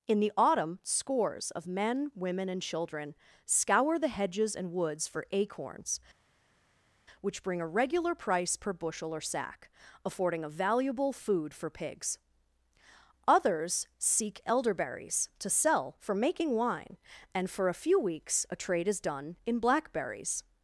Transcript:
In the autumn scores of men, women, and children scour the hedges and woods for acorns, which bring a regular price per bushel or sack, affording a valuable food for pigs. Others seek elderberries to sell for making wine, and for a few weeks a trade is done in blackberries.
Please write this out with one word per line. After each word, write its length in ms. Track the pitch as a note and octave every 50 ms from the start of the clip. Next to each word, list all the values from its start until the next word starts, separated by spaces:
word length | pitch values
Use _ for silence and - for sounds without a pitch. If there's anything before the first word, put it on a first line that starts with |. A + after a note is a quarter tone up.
| _
In 120 | - A3 G#3
the 120 | G#3 G#3 -
autumn 440 | - A3+ D4 D#4+ A#3 D#3 D#3+ F3 G3 _
scores 680 | - - - - - C4+ B3 G3+ D#3 - - - -
of 160 | - - D#3+
men, 440 | F3+ F3+ F#3+ G#3 A3 B3 C4+ C#4+ D4 _
women, 340 | F#3 F3+ F3+ F3+ F#3+ F#3+ F#3+
and 120 | F#3 F#3
children 520 | F3+ - - D#3+ E3+ E3 D#3+ D3+ D3 D3 D3 _ - - - _ _
scour 540 | - - - - - G3 A3 C4 D4+ E4 E4
the 80 | D#4+
hedges 480 | C#4 A3 F#3 G3+ G3 F3 G#3 A3 G#3+ -
and 180 | - F#3 F3 E3
woods 340 | F3+ E3+ D#3 D3+ D#3 -
for 200 | - - D#3 - -
acorns, 680 | - G3 G#3+ G#3 - - C#3 - - - - - - - - - - _ _ _ _ _ _ _ _ _ _ _ _ _ _ _ _ _ _ - - _
which 220 | - G3 F#3 -
bring 180 | - F#3 F3+ F3
a 60 | E3
regular 480 | D#3+ E3 G#3+ C4 C4 D#4 F4+ E4 F4 E4+
price 420 | - - A3 F#3 F3 E3+ F3 -
per 160 | - - G#3
bushel 420 | F#3 E3+ E3+ D#3+ - - E3+ D#3+ D#3+
or 60 | D#3
sack, 500 | - - - D3 B2+ - - _ - - _ - - - - - _
affording 380 | F#3+ - - F#3 F3 E3+ E3
a 60 | D#3 D3+
valuable 640 | D3+ D#3+ F#3 G3 A3+ B3 C4 C4+ A#3+ A#3 C#4 C#4
food 400 | C4 - - - G3+ E3+ D3+ D3
for 180 | - - - D#3
pigs. 480 | _ - E3 C#3+ - - - - - - _ _ _ _ _ _ _ _ _ _ _ _ _ - - - - _ _ _ _ -
Others 600 | D4 F#4 - A#3+ F3 D#3 D#3+ F3+ - - - _ _ _
seek 420 | - - - - A3+ G#3+ G3+ - _
elderberries 840 | - A3+ B3+ B3 A#3 F#3+ D#3+ E3 C3 - - - - - - - - _ _
to 120 | - G3
sell 460 | - - - D4+ D#4+ G3 C3 C3+ - _
for 160 | - - G3+
making 400 | G3 A#3 D#4 F#4 - E4+ D4+ A#3+
wine, 420 | A3 A#3+ A#3+ F#3 D3+ - - - _ _ - - - - _ _
and 160 | F#3+ F#3 F#3
for 180 | - - F#3+ F3+
a 60 | F3
few 240 | - - D4+ F#4+ G4
weeks 480 | B3+ F#3 D#3+ C3 _ - - - - _
a 60 | -
trade 320 | - - - F3+ E3+ E3+
is 140 | G3+ G3+ -
done 340 | - E3 D3 C#3 C#3+ D#3 E3+ _ _
in 140 | A#3 A#3+ A#3
blackberries. 840 | G#3+ A#3+ C4+ D#4 - - - D#3+ C3+ A#2 G#2 G#2 - - - - - _ _ _